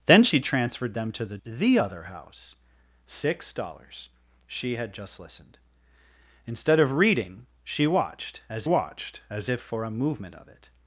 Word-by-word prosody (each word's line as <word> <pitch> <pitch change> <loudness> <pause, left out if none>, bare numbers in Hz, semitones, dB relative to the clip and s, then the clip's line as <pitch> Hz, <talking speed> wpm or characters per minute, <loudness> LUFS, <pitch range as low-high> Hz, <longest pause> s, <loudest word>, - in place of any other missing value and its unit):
Then 180 +9 +11
she 165 - +7
transferred 125 -3 -1
them 110 0 -4
to 115 +2 -5
the 105 -1 -11
THE 220 - +3
OTHER 85 -4 -2
HOUSE 80 -7 -14 0.5
six - - -2
dollars - - -10 0.4
she 120 - -4
had 115 -3 -6
just 95 0 -11
listened; - - -14 0.9
instead 115 +8 +2
of 150 -4 +5
reading 125 - +2 0.2
she 150 - +1
watched 185 +5 -1
as - - -4
watched - - -1
as 105 +4 -5
if 125 -1 -1
for 115 -1 -6
a 115 - -5
movement 115 - -4
of - - -21
it. - - -22
115 Hz, 160 wpm, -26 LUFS, 100-145 Hz, 0.9 s, Then